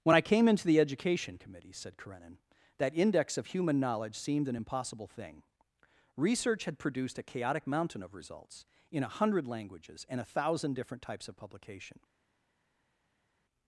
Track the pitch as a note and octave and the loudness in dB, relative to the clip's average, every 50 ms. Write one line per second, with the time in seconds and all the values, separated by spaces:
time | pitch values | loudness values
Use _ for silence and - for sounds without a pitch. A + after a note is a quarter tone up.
0 | _ E3 D#3+ E3 D#3 - G#3+ A3 A#3 A#3 G#3+ - - F3 D#3 D#3 D3+ C#3+ C#3 - | _ 8 6 6 6 6 6 6 8 8 6 4 4 6 6 6 6 4 0 -4
1 | - F#3 F3 - - - F2+ F#2 - G#2+ F#2+ F2 E2 F#2 F#2+ - - G2+ F#2 - | 0 0 0 0 -2 -8 -10 -14 -14 -16 -18 -16 -18 -18 -16 -14 -14 -14 -14 -14
2 | - G#2 G2 F2+ E2+ E2+ F2+ _ _ _ _ _ _ _ _ - C#3+ C3+ D3+ E3 | -16 -16 -14 -16 -16 -20 -20 _ _ _ _ _ _ _ _ -2 -2 0 4 4
3 | F#3+ A3 F#3 E3 C#3 - - - A#2 - - F#3 F3+ D#3+ C#3+ C#3 C3+ B2+ A#2 G#2+ | 4 6 6 4 2 2 -2 -4 -4 -2 -2 0 2 4 4 4 2 2 0 -2
4 | A2+ G#2+ G#2+ - - - C#3+ D3 D3 C3+ A#2+ A#2 G#2+ - C#3 C3 B2 - - G#2+ | -4 -6 -8 -8 -4 -2 0 0 0 0 -2 -4 -4 -4 -4 -4 -4 -6 -10 -10
5 | G#2 - - - G2+ D#2+ D2+ D2 _ _ _ _ _ _ _ _ _ _ _ _ | -12 -12 -12 -14 -14 -14 -14 -18 _ _ _ _ _ _ _ _ _ _ _ _
6 | _ _ _ - C#3+ G3+ B3 - - B3 A3 - - F#3 D3+ _ - D3+ B2+ C3 | _ _ _ 0 2 2 2 2 2 0 0 0 -2 -8 -8 _ -4 -2 0 0
7 | C3 B2 - - - - - C3 A#2+ B2 D3 D#3+ _ C3+ C#3 D#3 E3+ E3 - A2 | -4 -4 -6 -10 -12 -8 -6 -2 -2 0 -2 -2 _ -2 0 0 0 -2 -4 -10
8 | F#2 F2 G2+ F2+ D2 - E2 D2+ - _ - - - _ _ _ _ _ - D3+ | -12 -12 -14 -16 -14 -14 -16 -16 -16 _ -20 -20 -20 _ _ _ _ _ -4 -4
9 | C3 G#2+ - - G#3+ G#3+ G3+ F3+ C#3+ A#2+ A#2+ A2+ G#2 F#2+ F#2+ E2 D2+ - D2+ - | -4 -4 0 2 2 4 4 2 0 -2 -6 -8 -8 -10 -14 -16 -18 -18 -18 -18
10 | - - C3 B2 A2+ - - D#3 C#3+ D#3 E3+ D3 - D3 C3 C3 B2 - C3+ B2 | -12 -8 -6 -6 -6 -4 -4 -2 0 0 -2 0 -2 -2 -2 -4 -6 -6 -8 -10
11 | - - A2 G2 - - F#2+ - G#2+ F#2+ - G2 - - G2+ F#2 - - - - | -8 -10 -10 -10 -12 -16 -14 -16 -16 -16 -16 -18 -16 -16 -14 -14 -14 -18 -20 -20
12 | _ _ _ _ _ _ _ _ _ _ _ _ _ _ _ _ _ _ _ _ | _ _ _ _ _ _ _ _ _ _ _ _ _ _ _ _ _ _ _ _
13 | _ _ _ _ _ _ _ _ _ _ _ _ _ | _ _ _ _ _ _ _ _ _ _ _ _ _